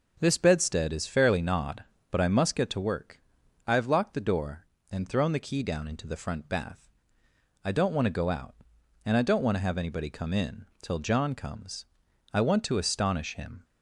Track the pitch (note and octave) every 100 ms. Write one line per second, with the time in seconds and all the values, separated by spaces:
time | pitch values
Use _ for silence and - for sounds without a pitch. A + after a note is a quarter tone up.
0 | _ _ E3 - F3 F3 - F2 D#2+ D#2
1 | - C3+ C3 F#2 E2+ F2+ C#2+ - - _
2 | _ F2 F2+ G#2 D#3+ - C3 G2+ G2+ F2+
3 | - - _ _ _ _ - A#2+ A#2+ D#3
4 | G#3+ C3+ G#2 F2 D2 D#2 _ _ _ F#2+
5 | F#2 B2 D#3 D3+ - C#3 A2+ D#2 D#2 D#2
6 | D#2 D#2+ - D#2+ - F2+ - - _ _
7 | _ _ _ _ _ _ G2 G2 F#3+ D3+
8 | A#2 E2+ F2 D#2+ B1+ - - _ _ _
9 | G#2 A2+ B2 G#3+ B2+ G2 F#2+ F2 E2+ D#2+
10 | D2+ - D#2+ G2 F2+ - - _ - E2+
11 | D2+ A#2 C#3+ C3 - G#2+ F#2 - - _
12 | _ _ _ G#2 B2 G#3 - A2 - -
13 | G2 F2 D2+ - D2 E2+ _ _